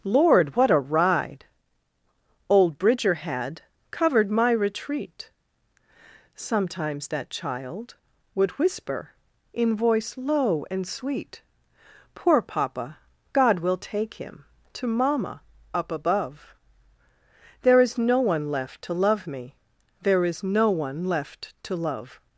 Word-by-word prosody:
Lord, 205 - +5
what 255 +2 +5
a - - +7
ride! 160 +5 +1 1.0
Old 185 -7 +5
Bridger 215 0 +3
Had 145 -3 -6 0.3
covered 230 -11 +2
my 230 +3 +3
retreat; 230 +6 -3 1.0
Sometimes 165 -9 -3
that 150 - -5
child 135 - -7 0.4
would 195 0 +2
whisper 370 +8 -2 0.4
In 230 -1 +1
voice 225 +2 0
low 255 - 0
and 190 -1 -4
sweet, 270 +6 -6 0.7
"Poor 340 -4 +4
Papa, - - -5 0.3
God 245 -9 +5
will 180 +2 0
take 215 +4 -5
him - - -13 0.3
To 250 - -6
Mama 250 -1 -1 0.3
up 170 -1 -2
above; 160 -2 -3 1.1
There 255 0 +8
is 245 0 +2
no 245 +2 +3
one 155 - 0
left 130 -1 -5
to 175 - -6
love 195 +2 +1
me, 130 -3 -10 0.4
There 190 -3 +3
is 170 +1 -3
no 215 +3 +3
one 160 0 -3
left 160 -5 -5
to 190 - -4
love." 150 -7 -6
195 Hz, 120 wpm, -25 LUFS, 160-235 Hz, 1.1 s, There